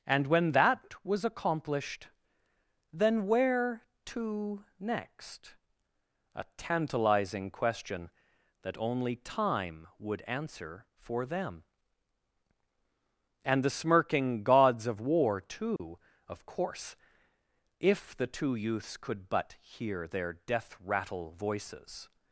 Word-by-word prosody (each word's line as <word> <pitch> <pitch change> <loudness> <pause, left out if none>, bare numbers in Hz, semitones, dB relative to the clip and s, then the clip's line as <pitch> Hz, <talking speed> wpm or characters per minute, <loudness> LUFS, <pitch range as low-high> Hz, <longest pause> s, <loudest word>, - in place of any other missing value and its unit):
And 135 +1 +3
when 170 +1 +5
that 255 +10 +5
was 200 +2 -1
accomplished, 155 - -2 0.8
then 215 +4 +3
where 245 0 +3 0.2
to 210 -3 -5
next? 230 +5 -7 0.8
A - - -7
tantalizing 105 - +1
question 100 -6 -3 0.5
that 95 - -7
only 120 +2 -1
time 95 - -3
would 105 -1 -5
answer 140 +7 -7
for 120 +1 -4
them. 125 - -5 1.8
And 130 0 +3
the 140 - +3
smirking 145 -8 +3
gods 130 -3 +8
of 115 -4 -3
war, 130 - +3
too, 170 - -6 0.3
of - - -12
course, - - -5 0.8
if 195 +3 +2
the 125 - -2
two 130 +2 -2
youths 110 -1 -4
could 95 -4 -8
but - - -1
hear 100 -7 -7
their 85 0 -4
death 115 +7 -4
rattle 95 -4 -3
voices! 105 +5 -7
125 Hz, 105 wpm, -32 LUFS, 105-170 Hz, 1.8 s, gods